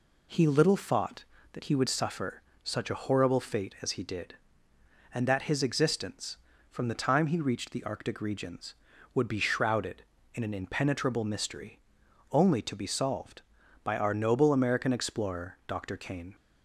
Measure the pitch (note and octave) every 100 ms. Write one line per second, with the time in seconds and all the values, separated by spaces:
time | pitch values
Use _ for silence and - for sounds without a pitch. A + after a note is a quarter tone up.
0 | _ _ _ - D#3 C#3 E3+ G3 - A#2
1 | F2+ - - - - - - C#3 C3 -
2 | G#2+ - F#2+ - _ _ - B2+ - G2
3 | - C3+ C3 B2+ - A2 G2 - - -
4 | F2+ F2+ E2 - _ _ _ _ _ _
5 | - B2+ B2 C3+ - C#3+ C3+ - D3+ -
6 | F#2+ - - - _ _ _ - A#2+ A2
7 | - C3+ D#3+ E3+ C#3 A#2+ - B2 - G#2+
8 | - G#2+ G#2+ G2 F2 F2 - - _ -
9 | - C3 A2+ G#2+ - - A2+ A2 F2+ -
10 | - _ _ - A2 G2+ F#2 - C#3+ C3+
11 | C3+ A#2 G#2+ G#2 - - G#2 - _ _
12 | _ _ _ C#3 F#3+ B2 - G2+ G2 -
13 | C3+ G2+ - - _ _ - - - A2
14 | G#2 G#2 A2 A#2+ D3+ C#3 B2 B2 C3+ B2
15 | - - G2+ F2 F2 - - F#2 - F#2+
16 | - F#2 F2+ G2 _ _